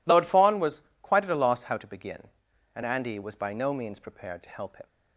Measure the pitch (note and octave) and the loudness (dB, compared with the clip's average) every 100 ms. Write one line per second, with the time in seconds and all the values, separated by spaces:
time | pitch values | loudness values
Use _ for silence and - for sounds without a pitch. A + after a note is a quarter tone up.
0 | - E3+ E3 F#3+ G3+ G#3 D#3+ - _ _ | 6 4 6 6 6 4 -2 -4 _ _
1 | - G3+ F#3+ D#3 B2+ A#2+ - A2+ G#2 F#2 | 0 0 2 0 2 0 -4 -8 -8 -14
2 | G2 - - _ _ _ _ A2+ A#2 C3 | -12 -14 -18 _ _ _ _ -10 -6 -4
3 | A#2+ G#2 G2+ G2+ G2+ G#2+ C3+ C#3 A2+ G2+ | -4 -8 -10 -8 -8 -4 -4 -4 -8 -12
4 | - - F#2 F2 - - G2 - - _ | -18 -14 -12 -12 -14 -14 -14 -14 -20 _
5 | _ | _